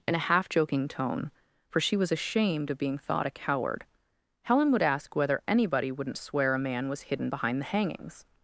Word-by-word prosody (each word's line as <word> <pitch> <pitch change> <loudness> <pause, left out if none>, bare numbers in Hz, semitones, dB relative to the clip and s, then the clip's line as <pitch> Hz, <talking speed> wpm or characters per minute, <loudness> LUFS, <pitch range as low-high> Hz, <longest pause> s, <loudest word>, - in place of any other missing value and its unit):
In 170 - +3
a 165 - -1
half 180 +2 +4
joking 145 -4 +1
tone, 135 +2 -4 0.4
for 165 - +1
she 210 +5 +2
was 185 -3 +1
ashamed 165 -3 +1
of 140 - -3
being 140 0 -2
thought 140 - -2
a - - -2
coward, - - -3 0.6
Helen 275 +4 +4
would 230 -7 +3
ask 145 -1 +1
whether 140 -1 +2
anybody 205 - +2
wouldn't 135 0 -6
swear 135 -2 +1
a 130 - +1
man 135 0 -2
was 140 0 -6
hidden 65 - -3
behind 120 +4 -1
the 140 - -6
hangings 200 -3 -3
145 Hz, 200 wpm, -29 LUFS, 135-185 Hz, 0.6 s, half